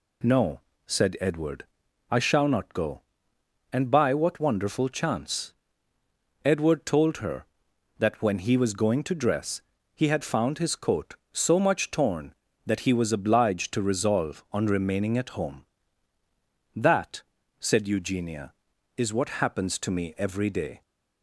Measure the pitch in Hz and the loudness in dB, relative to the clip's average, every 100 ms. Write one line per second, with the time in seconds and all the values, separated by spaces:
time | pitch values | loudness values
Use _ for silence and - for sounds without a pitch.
0 | _ _ 120 131 92 69 _ _ - - | _ _ 2 4 2 -4 _ _ -8 0
1 | 98 87 95 82 76 69 - _ _ _ | 0 2 -4 -2 -8 -8 -14 _ _ _
2 | _ 120 - 151 147 117 - - 78 69 | _ 0 2 2 2 0 -2 -4 -4 -6
3 | _ _ _ _ _ _ _ 127 131 143 | _ _ _ _ _ _ _ -4 2 4
4 | 139 143 170 - 151 101 98 - 131 - | 4 2 0 0 0 0 -2 -2 -4 -2
5 | 165 92 71 - - _ _ _ _ _ | -4 -4 -6 -10 -10 _ _ _ _ _
6 | _ _ _ _ 139 151 156 160 - 147 | _ _ _ _ 0 2 4 2 2 2
7 | 160 156 90 65 - _ _ _ _ _ | 2 0 -6 -8 -12 _ _ _ _ _
8 | 107 - 107 98 98 127 120 98 110 127 | 0 2 0 0 2 2 2 0 0 0
9 | 151 175 120 76 - - _ _ _ _ | -4 -2 0 -2 -6 -12 _ _ _ _
10 | 151 151 - 113 120 151 165 - - 85 | 0 0 0 0 0 -2 -4 -2 0 -2
11 | - - _ - - 175 196 190 - - | -4 -20 _ -4 2 4 4 0 -2 0
12 | 127 85 71 _ _ _ - 110 131 120 | 0 0 -8 _ _ _ -4 0 2 2
13 | 110 110 98 117 113 92 - - 98 92 | 2 0 4 4 4 0 -4 -2 -2 0
14 | 104 104 78 - _ 104 107 98 95 95 | 2 2 0 -8 _ -2 0 2 0 0
15 | 107 120 127 107 78 69 _ _ _ _ | -2 -2 -4 -8 -8 -8 _ _ _ _
16 | _ _ _ _ _ _ _ 113 139 139 | _ _ _ _ _ _ _ 0 2 2
17 | 90 - _ _ _ _ - 113 101 101 | -2 -16 _ _ _ _ 0 0 2 -4
18 | 87 92 85 73 69 _ _ _ _ - | -2 -6 -6 -10 -14 _ _ _ _ -6
19 | 117 110 147 - 131 - 95 - - 90 | -2 -2 -4 -2 -2 -2 -4 -4 -4 -4
20 | 85 - 98 95 104 92 73 - _ _ | -6 -4 -6 -2 -2 -2 -6 -10 _ _
21 | _ _ | _ _